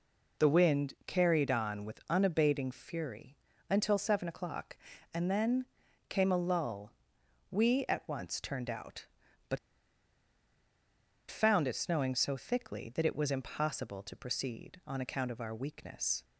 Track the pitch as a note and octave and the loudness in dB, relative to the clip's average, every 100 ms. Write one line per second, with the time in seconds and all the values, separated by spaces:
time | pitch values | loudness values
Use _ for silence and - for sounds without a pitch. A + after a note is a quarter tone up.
0 | _ _ _ _ D3+ D#3+ F3 C#3+ C#3+ - | _ _ _ _ 6 6 6 4 0 -6
1 | - F#3+ F3 D#3+ C3 A#2+ A2 G#2 G#2 - | -4 2 4 4 2 0 0 -4 -6 -10
2 | - F3 G3 D#3 D3+ C#3+ C3 - - E3 | 0 2 4 4 4 4 -2 -6 -8 -6
3 | D3+ G#2+ - - _ _ _ G3+ - G3+ | -6 -8 -16 -20 _ _ _ 0 4 0
4 | - G#3 F3 - F3 - - - - - | 2 0 0 -6 -6 -6 -8 -18 -20 -20
5 | _ E3+ F3+ G3+ A3+ B3+ B3+ _ _ _ | _ -2 0 0 0 0 -4 _ _ _
6 | _ - F#3+ F3+ F3 F3+ C3+ G2+ G#2 _ | _ 2 4 2 2 2 0 -4 -10 _
7 | _ _ _ _ _ F3+ A#3 C4 - - | _ _ _ _ _ 2 4 4 2 -2
8 | - C3+ F2+ - - C3+ A#2+ A2+ D2+ - | -2 -6 -4 -8 -4 -4 -4 -6 -8 -14
9 | - _ _ _ _ C3+ _ _ _ _ | -18 _ _ _ _ -6 _ _ _ _
10 | _ _ _ _ _ _ _ _ _ _ | _ _ _ _ _ _ _ _ _ _
11 | _ _ - - A3 G3 C#3 - - E3 | _ _ -18 2 4 4 2 -2 0 0
12 | C3 B2+ - C3+ - B3 - G#2 A#2 A#2+ | 2 0 -2 -4 -2 -4 -2 -8 -4 0
13 | D#3+ - C#3+ C3+ - - D3+ - A#2+ G2 | 0 0 -2 -2 -4 -2 -2 -2 -6 -8
14 | - - B2 - C3+ A2+ F2 - - C3+ | -10 -12 -8 -6 -6 -6 -12 -16 -8 -6
15 | B2+ C#3 B2 A#2 A2 A2 C#3 - - - | -4 -4 -4 -4 -6 -4 -6 -6 -14 -8
16 | - - _ | -6 -6 _